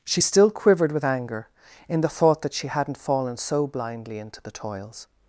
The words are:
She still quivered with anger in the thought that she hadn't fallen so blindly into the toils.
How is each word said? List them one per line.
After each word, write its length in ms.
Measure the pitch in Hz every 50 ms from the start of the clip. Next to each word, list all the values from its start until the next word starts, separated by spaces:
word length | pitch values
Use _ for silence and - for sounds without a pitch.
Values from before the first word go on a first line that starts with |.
| _
She 180 | - - 175
still 300 | 175 - - 196 202 214
quivered 420 | 208 - - 214 190 165 170 147
with 120 | 151 151 139
anger 440 | 135 131 127 123 117 113 110 110 _ _ _ _ - - - - -
in 120 | 175 160
the 80 | 156 151
thought 340 | - - 170 160 151 151
that 120 | - 143 -
she 140 | - - 135
hadn't 300 | - 147 139 - 135 -
fallen 380 | - - 139 135 131 123 120
so 300 | 117 - - 151 147 147
blindly 520 | 139 - 127 117 117 117 113 110 113 110 107
into 220 | 107 107 - -
the 100 | _ 110
toils. 560 | - - - 107 104 95 101 107 110 - - _ _ _ _